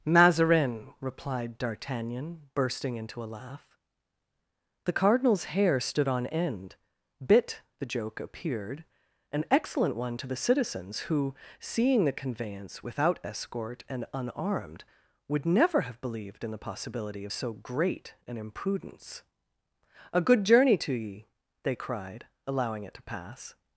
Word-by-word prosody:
"Mazarin!" 165 -7 +6
replied 125 -3 -5
D'Artagnan, 125 +6 -5
bursting 130 -1 0
into 115 +1 -8
a 110 - -8
laugh. 130 +6 -13 1.1
The 175 - +1
cardinal's 215 +1 +5
hair 180 -4 +3
stood 145 +3 +1
on 125 -2 +1
end. 135 - -3 0.5
Bit 220 - +5 0.2
the 140 - -4
joke 115 -3 -5
appeared 135 - -6 0.5
an 150 +1 0
excellent 275 -2 +3
one 120 0 -4
to 130 +2 -7
the 130 - -3
citizens, 130 - 0
who, 140 -4 0 0.2
seeing 240 -2 +3
the 145 - +3
conveyance 110 -7 -7
without 145 +8 +1
escort 120 +1 -7
and 130 -3 -5
unarmed, 125 -2 -4 0.5
would 150 0 -1
never 280 - +5
have 125 -2 -9
believed 115 -6 -7
in 115 - -4
the 110 - -7
possibility 105 0 -7
of 100 0 -6
so 120 +1 -3
great 140 - -3
an 120 - -8
imprudence. 110 - -6 0.9
"A 180 - +5
good 225 +1 +6
journey 235 +1 +8
to 140 - -2
ye," 110 -2 -6 0.4
they - - 0
cried, - - -7 0.2
allowing 120 -6 -2
it 95 - -16
to - - -16
pass. - - -10
130 Hz, 135 wpm, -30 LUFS, 115-170 Hz, 1.1 s, journey